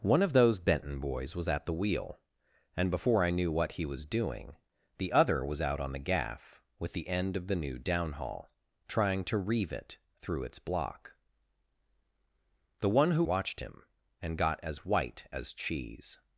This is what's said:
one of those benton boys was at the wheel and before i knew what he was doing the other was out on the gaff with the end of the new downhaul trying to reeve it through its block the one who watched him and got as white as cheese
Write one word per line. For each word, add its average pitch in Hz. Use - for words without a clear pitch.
one 135
of 175
those 120
benton 71
boys 65
was 87
at 76
the 85
wheel 85
and 92
before 98
i 85
knew 87
what 78
he 82
was 69
doing 73
the 92
other 104
was 73
out 71
on 69
the 69
gaff 69
with 85
the -
end 92
of 87
the 98
new 71
downhaul 69
trying 98
to 113
reeve 101
it -
through 78
its 64
block 80
the 101
one 143
who 165
watched -
him -
and 80
got 80
as 78
white 87
as 65
cheese 60